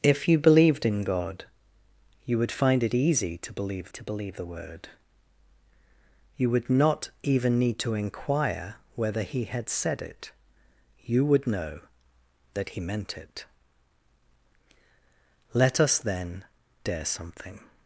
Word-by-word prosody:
If 145 0 +4
you 165 -2 +6
believed 160 -2 +7
in 105 -2 +1
God 90 -4 -4 0.8
you 120 - 0
would 115 +1 0
find 130 -2 +3
it 115 - 0
easy 125 - +2
to - - -9
believe 95 -3 -7
to - - -13
believe 105 -2 -8
the - - -7
word. 85 0 -12 1.5
You 125 -2 +1
would 125 0 0
not 145 +4 +3
even 125 -3 +2
need 120 -2 +1
to 115 - -1
inquire 105 -1 -3 0.2
whether 110 -1 -2
he 115 +6 -4
had 120 0 -7
said - - -1
it: - - -13 0.7
you 125 +2 +2
would 140 -1 +3
know 80 -9 -4 0.7
that 100 -1 -4
he - - -9
meant 100 +3 -6
it. - - -13 2.1
Let 130 +4 +4
us 150 -3 +6
then 90 -3 -6 0.4
dare - - -4
something. 85 0 -6
115 Hz, 135 wpm, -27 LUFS, 95-130 Hz, 2.1 s, believed